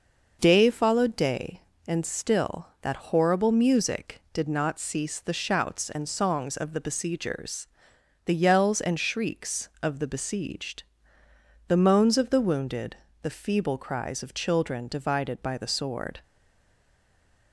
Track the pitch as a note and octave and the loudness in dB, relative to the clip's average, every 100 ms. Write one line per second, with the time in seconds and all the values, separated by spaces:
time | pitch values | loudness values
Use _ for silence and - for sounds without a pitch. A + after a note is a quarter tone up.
0 | _ _ _ _ E3+ F#3 A#3 A#3 A3+ A#3 | _ _ _ _ 6 8 6 4 2 4
1 | A#3+ - C#3 B2 - - _ _ - E3 | 2 0 0 0 -8 -14 _ _ -4 -2
2 | E3 - - G#3+ - - - _ C3+ C#3 | -2 -6 0 0 0 -6 -14 _ -6 -6
3 | - E3 E3 F#3 A3 A3+ B3 B3+ - - | 0 4 4 4 2 4 4 4 2 -4
4 | - - _ - D3+ D3 D3+ - - D#3 | -10 -20 _ -4 -2 0 -2 -4 -6 -4
5 | D#3 - - E3 - F#3 - - - D3+ | -6 -6 -6 -6 0 0 0 -4 -8 -6
6 | D3+ - G3 D3+ C3 - D3+ D#3 D3 - | -8 -2 0 0 -4 -6 -6 -6 -6 -6
7 | E3+ E3+ - - - - - _ _ _ | -4 -6 -6 -8 -8 -12 -12 _ _ _
8 | _ _ - E3+ F3+ F#3+ G3+ G#3+ - E3 | _ _ -2 2 6 6 4 0 -2 -2
9 | - A3+ G#3+ - - - - _ D#3 C#3 | -2 -4 -6 -6 -8 -8 -8 _ -6 -4
10 | D3+ C#3 - G3+ D#3+ - - - _ _ | -6 -6 -6 -6 -6 -10 -12 -14 _ _
11 | _ _ _ _ _ _ _ F3 F#3+ G3 | _ _ _ _ _ _ _ 4 6 6
12 | A3+ A#3 B3 C4+ G#3+ C#3+ C3+ B2+ A2+ - | 6 4 2 2 2 0 -2 -6 -8 -12
13 | _ _ D#3 - - G#3 E3 C3 - C3 | _ _ -10 -6 -2 -2 0 -4 -6 -6
14 | - - - - - E3+ D#3+ B2+ A#2+ D3 | -6 -8 -10 -6 0 0 0 -6 -6 -6
15 | C#3 C#3+ C3 B2 C3 B2+ - - C#3 A#2 | -2 -2 -2 -6 -6 -6 -6 -4 -4 -6
16 | - - _ _ _ _ _ _ _ _ | -8 -12 _ _ _ _ _ _ _ _
17 | _ _ _ _ _ | _ _ _ _ _